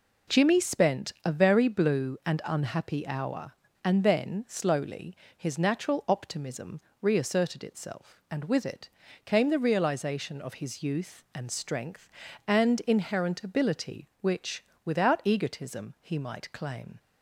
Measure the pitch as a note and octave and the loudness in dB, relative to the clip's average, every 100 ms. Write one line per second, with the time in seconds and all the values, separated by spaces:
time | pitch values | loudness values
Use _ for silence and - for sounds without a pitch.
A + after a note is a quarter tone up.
0 | _ _ _ - D4 F4+ - - D#3+ C3 | _ _ _ 4 6 4 2 2 2 2
1 | - - F3 D3+ F#3+ G3+ B3 G3+ D3+ C#3 | -8 -6 -4 4 6 6 4 2 2 2
2 | C3 C3 - D#3 - D#3 C#3 E3 - D3 | -2 -4 -2 -2 0 -2 0 -2 -4 -6
3 | C#3+ C3+ C3 - - _ _ _ F#3 F#3+ | -4 -6 -6 -8 -12 _ _ _ 2 4
4 | G3+ D#3+ - F#3+ B3 - F#3 D3+ - - | 4 2 0 -8 -8 -4 0 0 0 -10
5 | E3 - - _ E3+ D3+ F3+ A3+ - C#4+ | -14 -16 -20 _ -4 0 0 0 0 -2
6 | - G3 - D#3+ C#3 - F#2+ D#3 _ _ | 0 0 -2 -8 -8 -10 -12 -14 _ _
7 | G3 G#3 C3 F#3 F3 - - - - - | 2 2 2 0 0 -4 -14 -12 -14 -14
8 | - _ _ D3+ D3+ C4 - - - _ | -18 _ _ -8 0 0 0 -10 -18 _
9 | - - - G#3 C4+ D4+ A#3+ G#3 D#3+ C#3 | -20 -20 2 2 4 2 2 2 2 0
10 | D3 C#3+ - C#3+ B2+ - C3+ - C#3+ C#3+ | -4 -6 -8 -10 -10 -8 -10 -6 -4 -2
11 | F#3 - _ - B2 - - C#3 B2+ - | -6 -14 _ -12 -8 -8 -6 -6 -6 -14
12 | - - - - - G#3 A#3 A#3+ - A3 | -20 -20 -18 -10 4 6 6 2 4 2
13 | E3+ G3 F3 F3+ G3 C4+ C4 D3+ - G#2+ | 2 -2 -2 -4 -2 0 0 -2 -6 -12
14 | - _ F#3+ F3+ - - _ _ - D#3+ | -16 _ -2 -2 -6 -12 _ _ -4 2
15 | G#3 E4 G3+ G#3+ D3 - C3 A#2 A2 - | 2 4 2 2 0 -6 -10 -10 -12 -16
16 | - D#3 C3 A2+ - - D3 A#2+ A#2 - | -6 -6 -4 -10 -14 -10 -10 -8 -12 -18
17 | _ _ | _ _